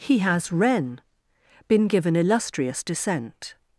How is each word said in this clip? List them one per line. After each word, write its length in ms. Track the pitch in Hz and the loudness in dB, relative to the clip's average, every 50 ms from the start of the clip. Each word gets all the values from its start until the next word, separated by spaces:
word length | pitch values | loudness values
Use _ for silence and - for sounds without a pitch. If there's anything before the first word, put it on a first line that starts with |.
He 160 | - - 277 | 2 2 2
has 340 | 220 185 196 175 175 - - | 2 2 2 0 0 -2 -2
ren 480 | 170 165 208 254 262 208 139 123 123 131 _ _ _ _ _ _ _ _ _ _ _ - _ _ | -2 0 2 2 2 0 -2 -4 -8 -12 _ _ _ _ _ _ _ _ _ _ _ -20 _ _
been 180 | 220 214 214 | 2 2 4
given 300 | 202 214 190 156 175 165 | 2 2 2 2 2 2
illustrious 680 | 170 170 180 220 233 - - - - 135 127 - - | 2 2 2 2 0 -2 -4 -4 -4 -4 -4 -4 -8
descent. 720 | - - 170 - - 214 180 139 113 117 _ _ - - - _ _ _ _ | -8 -6 -6 -4 -4 -4 -4 -4 -6 -10 _ _ -18 -18 -18 _ _ _ _